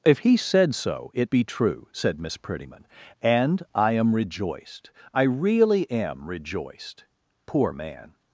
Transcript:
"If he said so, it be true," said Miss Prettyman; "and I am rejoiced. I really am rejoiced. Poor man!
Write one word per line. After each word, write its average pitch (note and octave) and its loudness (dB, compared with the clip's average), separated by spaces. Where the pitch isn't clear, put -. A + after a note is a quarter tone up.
"If D3 6
he B3 6
said F#3+ 2
so, C#2 -6
it A#2+ -2
be B2 2
true," D#2+ -2
said D#2+ -4
Miss D#2+ -8
Prettyman; C#2 -12
"and B2+ 2
I G#2+ 2
am A2+ 2
rejoiced. F#2+ -6
I C3 2
really G3 2
am D2+ -4
rejoiced. D#2+ -10
Poor B2 0
man! D2+ -12